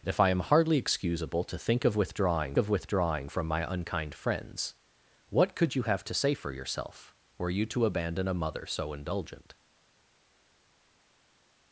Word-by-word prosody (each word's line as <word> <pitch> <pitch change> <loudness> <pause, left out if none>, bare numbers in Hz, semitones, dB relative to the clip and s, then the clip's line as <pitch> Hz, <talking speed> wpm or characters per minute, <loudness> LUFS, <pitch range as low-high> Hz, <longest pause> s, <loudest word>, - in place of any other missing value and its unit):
If - - -3
I 95 - +7
am 90 - +1
hardly 160 - +5
excusable 85 - 0
to - - -7
think 120 +2 +1
of 105 -3 +4
withdrawing 85 -8 0
of 105 - +3
withdrawing 85 -8 0
from 85 0 -3
my 80 +3 -1
unkind 85 -4 -3
friends, - - -3 0.5
what - - +4
could 170 -4 +2
you 130 - +1
have 100 -5 0
to - - -6
say 140 +1 +3
for 70 - -5
yourself, 65 0 -7 0.2
were 90 0 -2
you 105 +4 0
to 120 0 +1
abandon 90 -2 -1
a 95 - 0
mother 80 -3 -3
so 75 0 -4
indulgent? 70 0 -7
90 Hz, 160 wpm, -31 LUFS, 80-105 Hz, 0.5 s, I